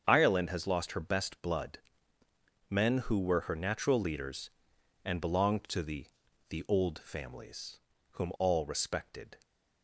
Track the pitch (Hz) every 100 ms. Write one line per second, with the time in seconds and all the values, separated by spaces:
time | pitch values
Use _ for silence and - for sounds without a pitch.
0 | - 135 147 92 90 90 95 87 - 98
1 | 82 95 - - 85 80 65 - _ _
2 | _ _ _ _ _ _ _ 98 113 127
3 | - 107 92 87 - 82 95 110 - 127
4 | 90 73 69 - - _ _ _ _ _
5 | 95 90 82 90 101 107 - 95 78 73
6 | - _ _ _ _ 80 - 101 90 76
7 | - 80 65 62 58 - - - _ _
8 | _ - 85 - 92 85 73 71 - 85
9 | - - - - _ _ _ _